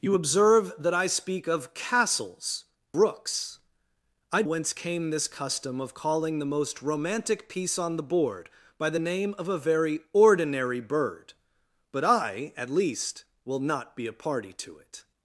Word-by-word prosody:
You 200 -1 +2
observe 200 +6 +6
that 175 +3 +1
I 180 +1 +3
speak 185 0 -1
of 165 0 -3
castles, 245 -1 +1 0.3
rooks. 435 - +1 0.7
I 220 - +4
whence 160 -3 -1
came 170 -2 -4
this 155 0 0
custom 135 -1 -4
of 130 - -8
calling 155 0 -1
the 145 - -4
most 145 0 -2
romantic 195 - -2
piece 185 0 -2
on 170 -2 -2
the 160 - -3
board 170 +4 -1 0.3
by 155 0 0
the 165 - -1
name 185 +5 -1
of 180 +2 -5
a 190 - 0
very 160 0 +1
ordinary 150 - +6
bird, 145 +6 -3 0.6
but - - -1
I, - - +2
at - - -7
least, - - -1 0.2
will 135 +2 -4
not 140 -2 -3
be 120 - -6
a 110 - -7
party 110 - -5
to - - -11
it. - - -18
160 Hz, 160 wpm, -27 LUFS, 145-185 Hz, 0.7 s, observe